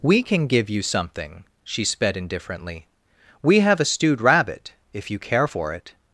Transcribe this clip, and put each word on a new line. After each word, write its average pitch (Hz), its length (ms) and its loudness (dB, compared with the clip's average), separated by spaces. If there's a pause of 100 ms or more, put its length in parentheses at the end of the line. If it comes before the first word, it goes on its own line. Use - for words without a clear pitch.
"We 202 220 4
can 170 240 0
give 120 220 2
you 104 120 -2
something," 85 600 -6 (200)
she - 220 -6
sped 98 320 -2
indifferently. 87 720 -10 (560)
"We 190 160 6
have 202 200 4
a 147 60 2
stewed 147 360 0
rabbit, 123 520 2 (200)
if 104 180 -10
you 101 80 -6
care 131 280 0
for 80 280 -6
it." - 200 -16 (200)